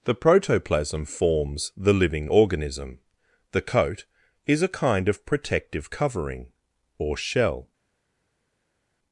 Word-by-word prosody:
The 125 - +1
protoplasm 80 - +2
forms 75 -1 -1
the 100 +1 +4
living 80 -6 0
organism; 75 - +1 0.5
the - - -1
coat - - 0 0.4
is 145 +3 +2
a 190 - +2
kind 110 - 0
of 105 - -2
protective - - -3
covering 70 - -4 0.5
or 75 -1 -3
shell. 65 - -1
80 Hz, 105 wpm, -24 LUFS, 75-110 Hz, 0.5 s, the